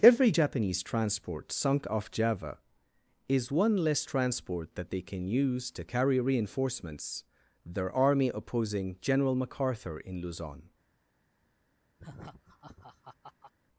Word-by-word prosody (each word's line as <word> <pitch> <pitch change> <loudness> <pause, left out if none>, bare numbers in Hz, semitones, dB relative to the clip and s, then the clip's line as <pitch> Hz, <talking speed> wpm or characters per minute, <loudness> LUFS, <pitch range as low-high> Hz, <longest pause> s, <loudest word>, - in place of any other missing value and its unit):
Every 240 +1 +10
Japanese 115 - +2
transport 105 -6 -2
sunk 140 0 +1
off 110 0 -2
Java 110 -2 -1 0.7
is 135 -1 +1
one 200 +9 +4
less 155 -5 +2
transport 115 - -2
that 90 - -7
they 95 -1 -2
can 90 0 -6
use 125 +2 0
to - - -8
carry 130 +1 +2
reinforcements 125 - -2 0.4
their 95 +2 -3
army 135 0 +4
opposing 105 -6 -3
General 135 -1 +3
MacArthur 130 - -2
in 90 0 -9
Luzon. 85 -5 -9
120 Hz, 105 wpm, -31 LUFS, 95-135 Hz, 0.7 s, Every